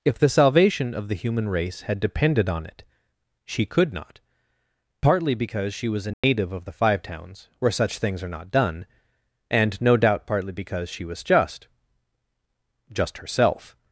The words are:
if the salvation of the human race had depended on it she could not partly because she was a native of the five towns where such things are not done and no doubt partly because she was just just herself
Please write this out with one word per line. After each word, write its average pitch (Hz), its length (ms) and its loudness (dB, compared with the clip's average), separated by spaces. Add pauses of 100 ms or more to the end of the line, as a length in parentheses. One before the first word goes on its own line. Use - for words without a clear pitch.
if 139 140 2
the 147 120 4
salvation 143 640 4
of 104 140 -6
the 104 60 0
human 113 320 -2
race 90 340 -2
had 101 180 -4
depended 113 500 2
on 82 160 -4
it - 180 -18 (640)
she - 220 -2
could 170 260 0
not - 260 -12 (800)
partly 160 340 2
because 104 400 -4
she - 160 -6
was 104 160 -4
a 104 60 -6
native 104 420 0
of 90 140 -8
the 92 80 -12
five 104 320 2
towns 87 440 -14 (120)
where 123 100 2
such - 300 -2
things 95 240 -2
are 92 40 -8
not 87 220 -10
done 92 340 0 (640)
and 110 320 2
no 120 160 4
doubt 107 300 2
partly 98 260 -4
because 90 380 -6
she - 140 -10
was 85 180 -10
just - 460 0 (1200)
just - 260 -4
herself - 580 -2 (160)